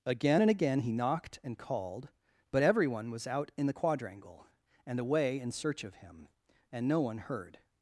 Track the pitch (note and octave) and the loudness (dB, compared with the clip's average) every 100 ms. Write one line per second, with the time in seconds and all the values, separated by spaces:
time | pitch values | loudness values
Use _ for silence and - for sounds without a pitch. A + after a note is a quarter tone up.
0 | - B2 D3 D#3+ G#3+ G3+ D#3 C3 A#2 A2+ | -2 0 4 6 6 4 2 2 0 0
1 | B2 E3 - - C3+ A#2 - B2 F#2 G2 | 0 -2 -6 -14 -10 -10 -6 -6 -6 -10
2 | C#3 _ _ _ _ C3+ D3+ A3 D3+ A2+ | -14 _ _ _ _ 4 6 6 2 0
3 | A#2 A2+ C3 C3+ D3 - C#3 - E3 D3 | -6 -8 -4 -4 -4 -2 -2 0 0 0
4 | A2 F#2+ F#2 E2+ - _ _ _ - B2 | -4 -12 -18 -20 -20 _ _ _ -6 -4
5 | A#2+ D3+ C3+ C3+ B2 - D#3 C#3+ G#2+ - | 0 0 0 -2 -6 -4 -6 -6 -10 -14
6 | F2 E2 - _ _ _ _ A#2+ B2 D#3+ | -20 -20 -20 _ _ _ _ -4 0 2
7 | B2+ A2 - A#2+ F2 - _ _ | 0 -4 -8 -8 -8 -18 _ _